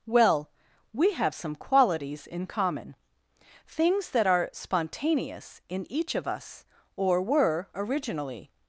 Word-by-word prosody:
"Well, 225 -11 +5 0.4
we 330 - +3
have - - 0
some 155 -3 -6
qualities 160 - +2
in 175 +2 -6
common. 190 -2 -3 0.7
Things 355 +4 +1
that 225 -5 +3
are 180 -2 +3
spontaneous 220 - -3
in 185 +1 -6
each 320 +4 -2
of - - -2
us, - - -7 0.3
or 185 -2 +2
were 195 - +2
originally." 200 - -4
195 Hz, 125 wpm, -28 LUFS, 165-275 Hz, 0.7 s, Well